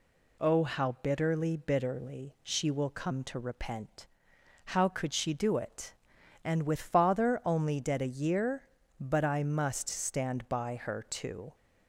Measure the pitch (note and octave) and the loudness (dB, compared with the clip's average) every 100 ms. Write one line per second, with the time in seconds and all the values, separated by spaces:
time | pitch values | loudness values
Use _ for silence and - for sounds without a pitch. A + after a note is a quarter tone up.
0 | _ _ _ _ D#3+ E3 D#3 - C3 B2 | _ _ _ _ 4 4 4 0 -2 0
1 | C#3 C#3 D#3+ D#3+ E3 D#3+ - C#3 B2+ C3 | -2 2 2 2 0 -2 0 0 2 -4
2 | C3 C3+ C3+ _ - - D#3 C#3 C#3+ - | -8 -10 -12 _ -4 0 0 2 -2 -2
3 | - C3 C3 C3 B2 - - A2+ G#2+ - | -4 -4 -4 -6 -6 -6 -6 -6 -8 -16
4 | - _ _ _ - - - F#3 F#3 - | -20 _ _ _ -20 -20 -2 2 2 2
5 | D#3+ - - D3+ G#3+ D3 - - - - | -2 -2 -2 0 2 0 -2 -12 -16 -18
6 | _ - - - D#3+ D#3+ D3+ D#3 - F3 | _ -20 -20 -10 -2 0 2 0 4 6
7 | F3+ G3 A#3 B3 E3+ E3 D3+ D3 C3 C3+ | 6 4 2 2 0 0 0 -2 0 0
8 | C3 C3 D3+ F#3 A#3 C4+ - _ _ _ | -2 -2 0 2 0 -4 -10 _ _ _
9 | C3+ D3+ D3 C#3+ D3 D3+ C#3+ - - - | -2 0 2 0 0 0 0 -2 -6 -4
10 | - C#3+ C3 B2+ A#2 B2 A#2+ A#2+ - G#2+ | -4 -2 -2 -4 -2 -4 -4 -6 -6 -6
11 | - - A#2+ G2 A#2+ - _ _ | -6 -8 -6 -8 -12 -16 _ _